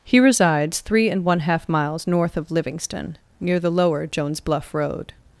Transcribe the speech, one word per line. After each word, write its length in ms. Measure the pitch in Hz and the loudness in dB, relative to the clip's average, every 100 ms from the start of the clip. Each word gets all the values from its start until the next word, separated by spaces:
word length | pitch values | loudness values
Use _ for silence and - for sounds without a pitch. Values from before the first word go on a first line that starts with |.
He 160 | - 247 | 4 6
resides 600 | 262 240 175 151 151 - | 6 6 4 2 0 -4
three 300 | - 220 220 | -2 0 2
and 140 | 190 | 0
one 180 | 180 175 | 0 0
half 280 | 156 165 - | 0 -2 0
miles 380 | 156 147 160 - | -2 0 -4 0
north 280 | 175 170 | 0 0
of 140 | 175 151 | -4 -4
Livingston, 680 | 165 - 165 - 196 - 156 _ _ | -4 -4 -8 -8 -8 -10 -14 _ _
near 200 | 175 180 | -2 0
the 120 | 170 | 0
lower 360 | 175 180 147 156 | 2 2 0 -4
Jones' 320 | - 147 156 | -4 -4 -4
Bluff 340 | - 147 - | -2 -4 -2
Road. 400 | 151 143 - - - _ _ | -4 -4 -6 -12 -18 _ _